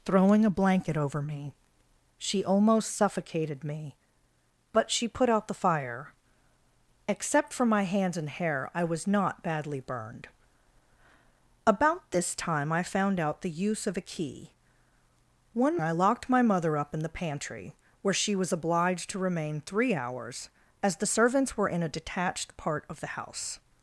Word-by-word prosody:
Throwing 195 Hz, +3 st, +6 dB
a -, -, +6 dB
blanket 185 Hz, -3 st, +2 dB
over 145 Hz, 0 st, -1 dB
me, 145 Hz, -1 st, -8 dB, 0.6 s
she 195 Hz, -2 st, -1 dB
almost 210 Hz, +3 st, +4 dB
suffocated 165 Hz, -7 st, -1 dB
me, 150 Hz, -2 st, -8 dB, 0.8 s
but 225 Hz, +1 st, +4 dB
she 235 Hz, +1 st, +2 dB
put 250 Hz, +3 st, +1 dB
out 215 Hz, -2 st, +2 dB
the 205 Hz, -, -4 dB
fire. 150 Hz, -12 st, -1 dB, 1.0 s
Except 290 Hz, +10 st, +1 dB
for 250 Hz, -, +1 dB
my 215 Hz, -3 st, +4 dB
hands 190 Hz, -2 st, 0 dB
and 155 Hz, -3 st, -5 dB
hair 140 Hz, -1 st, -2 dB
I 170 Hz, -, -1 dB
was 165 Hz, -2 st, -2 dB
not 200 Hz, -1 st, +1 dB
badly 150 Hz, -5 st, -4 dB
burned. 120 Hz, -3 st, -10 dB, 1.4 s
About 300 Hz, -, +4 dB
this 175 Hz, -1 st, +1 dB
time 155 Hz, -2 st, -2 dB
I 165 Hz, +1 st, +2 dB
found 195 Hz, 0 st, 0 dB
out 150 Hz, -2 st, -2 dB
the 185 Hz, -, -3 dB
use 200 Hz, +7 st, -2 dB
of 200 Hz, -2 st, -2 dB
a -, -, -4 dB
key. -, -, -9 dB, 1.0 s
One 275 Hz, +8 st, +2 dB
I 160 Hz, -, 0 dB
locked 200 Hz, +10 st, +2 dB
my 255 Hz, 0 st, +6 dB
mother 180 Hz, -9 st, +3 dB
up 145 Hz, 0 st, -4 dB
in 160 Hz, -, -4 dB
the 165 Hz, -, -4 dB
pantry, 155 Hz, -4 st, -7 dB, 0.3 s
where 195 Hz, -, +2 dB
she 205 Hz, +2 st, +2 dB
was 185 Hz, -1 st, -1 dB
obliged 170 Hz, +1 st, +1 dB
to 200 Hz, -, -5 dB
remain 160 Hz, -5 st, -2 dB
three 225 Hz, -, +1 dB
hours, 120 Hz, -, -6 dB, 0.3 s
as 200 Hz, -5 st, +1 dB
the 210 Hz, -, -2 dB
servants 245 Hz, +5 st, +3 dB
were 200 Hz, -2 st, +2 dB
in 170 Hz, -1 st, -2 dB
a 165 Hz, -, -2 dB
detached 180 Hz, +4 st, -4 dB
part -, -, -4 dB
of -, -, -12 dB
the -, -, -7 dB
house. -, -, -6 dB
185 Hz, 165 wpm, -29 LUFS, 155-205 Hz, 1.4 s, Throwing